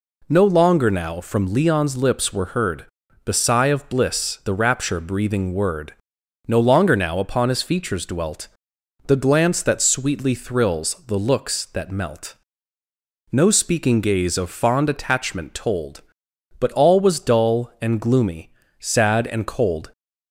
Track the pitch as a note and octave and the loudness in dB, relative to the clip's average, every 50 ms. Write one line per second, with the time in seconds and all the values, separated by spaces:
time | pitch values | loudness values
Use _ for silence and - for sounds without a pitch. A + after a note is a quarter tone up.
0 | _ _ _ _ - - C#3+ F3 G3+ G3+ F3 E3 E3+ F3+ F3+ D#3+ B2+ A2 G2 F2+ | _ _ _ _ -4 2 4 4 6 6 6 4 6 6 4 4 2 2 0 0
1 | E2+ E2+ E2+ F2 - - - G#2+ G2 F2+ G2+ C3 D#3 E3 D#3+ D3+ D3+ C#3+ C3+ B2+ | -4 -6 -8 -10 -10 -2 -2 0 0 0 0 0 2 2 2 2 0 -2 -2 0
2 | C3 C3 - - - - - G2+ F#2 - - B2 A2+ F#2 D#2+ C#2 - _ _ _ | 0 0 0 0 -4 -4 -4 -4 -6 -4 -2 -2 -2 -2 -4 -8 -14 _ _ _
3 | _ _ _ _ _ - G2+ - - - A#2+ A#2+ C3 C#3 D3 C#3 - - B2 B2+ | _ _ _ _ _ -4 -4 -2 0 0 2 2 2 2 0 -2 -4 -4 0 0
4 | A2+ E2 - - - - - - _ - G2 F#2+ A2+ A#2+ B2+ - - - G2 E2+ | 0 0 0 -4 -6 -6 -8 -8 _ -4 -2 0 0 0 0 -2 -4 -6 -6 -6
5 | E2 E2+ F#2+ G2 G#2 G2+ G#2+ G2 F#2+ F#2 F2+ G2 G2+ F#2+ D#2+ D2+ D2+ D2+ - _ | -4 -4 -2 -2 -2 0 0 -2 -2 -2 -2 -2 -2 -2 -4 -6 -10 -14 -20 _
6 | _ _ _ _ _ _ _ _ _ - A2+ A#2 A#2 B2 B2+ D#3+ G3+ F#3 C3+ G2+ | _ _ _ _ _ _ _ _ _ 0 2 2 4 6 4 4 4 4 2 2
7 | F#2 E2 E2 F#2 G2 - - B2+ A#2+ B2 B2+ - - - E3+ F3+ F3+ - G2+ F2 | 0 -2 -2 -4 -4 -2 -2 -2 0 0 -2 -4 -2 -4 -4 -4 -2 -6 -6 -6
8 | - - F#2 E2+ E2 D#2 D#2 - - - _ _ _ _ _ _ _ _ _ _ | -6 -8 -6 -6 -6 -6 -8 -12 -16 -20 _ _ _ _ _ _ _ _ _ _
9 | _ - C3+ C3 B2 C3 C#3+ D#3 E3 F3 F3 - - - G2+ - - - - - | _ 0 0 2 4 2 4 4 4 2 0 0 0 -2 0 0 0 -2 0 0
10 | B2+ C#3+ C#3+ - C3+ C3+ B2 - - - B2 B2 A#2+ G2 E2+ D#2 D#2+ - - - | -2 -4 -4 -2 -2 -2 -2 -2 -6 -4 0 2 2 2 0 -2 -4 -6 -8 -8
11 | - - G#2 G2 G2+ A#2+ C3+ A#2 - - - - - _ - G2+ D#2+ - F#2 G2 | -8 -4 -4 -2 0 0 0 -2 -2 -6 -8 -8 -8 _ -10 -10 -8 -6 -6 -6
12 | F#2+ D2+ C#2+ - - - - _ _ _ _ _ _ _ _ _ _ _ _ _ | -6 -8 -10 -14 -18 -20 -20 _ _ _ _ _ _ _ _ _ _ _ _ _
13 | _ _ _ _ _ _ - B2+ D#3+ G#3+ G#3 - - - F3 D#3 - C3 A#2+ A2+ | _ _ _ _ _ _ 0 4 4 4 4 2 0 0 -4 0 2 2 2 2
14 | G2+ G#2 G2+ F#2 F2+ F2 - F#2+ F2+ E2+ - - - A#2 A#2+ C3+ D3+ D3 C#3+ - | 2 2 0 2 0 0 -2 -4 -4 -6 -6 -2 0 0 2 2 0 -2 -4 -6
15 | - - C3 B2+ - - - F#2 D#2 - _ - - B2 G#2 E2+ D2+ C#2 C#2+ - | -2 -2 -2 -2 -2 -6 -8 -8 -10 -10 _ -6 -4 -4 -2 -2 -6 -8 -14 -20
16 | - _ _ _ _ _ _ _ _ _ - - B2+ B2 - C3 C#3+ E3+ F#3 G3 | -20 _ _ _ _ _ _ _ _ _ -6 -4 -4 -2 2 4 4 6 6 6
17 | F#3+ G3 E3 - - - A#2 A2+ A2+ A2+ A#2 A#2+ A#2+ - _ _ A#2 A2+ A#2 G#2+ | 4 2 0 0 0 2 2 4 4 2 2 0 -2 -6 _ _ -2 -2 -2 0
18 | A2 A#2 B2+ C3 A#2 F#2+ E2 D#2+ - _ _ _ _ _ _ _ - - - A#2+ | 2 2 2 4 2 0 -2 -8 -16 _ _ _ _ _ _ _ -8 -2 0 2
19 | A2 G#2 A2 A2+ A#2 - - A2 G#2 - - - A#2+ G2 E2 D#2 - - _ _ | 2 2 2 0 -2 -2 -6 -6 -6 -6 -2 -2 0 0 -2 -4 -8 -14 _ _
20 | _ _ _ _ _ _ | _ _ _ _ _ _